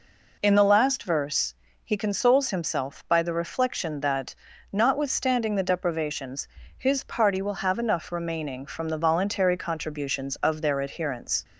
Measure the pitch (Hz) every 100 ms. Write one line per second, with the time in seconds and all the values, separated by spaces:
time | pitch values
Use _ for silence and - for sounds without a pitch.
0 | _ _ _ _ 208 202 202 202 269 -
1 | - 160 143 - - - _ _ _ 208
2 | 208 196 247 269 269 185 160 151 135 -
3 | - 170 170 165 165 - 254 - 165 147
4 | 143 135 131 - - - - 196 240 -
5 | 285 - 262 254 220 208 180 180 180 160
6 | 151 - 127 139 - - - - 262 277
7 | - - 208 190 196 190 185 196 233 170
8 | - 170 170 165 151 127 139 - 160 156
9 | 160 165 196 - 185 180 - 160 160 147
10 | 139 - 135 - 160 156 151 139 139 -
11 | 156 123 - - -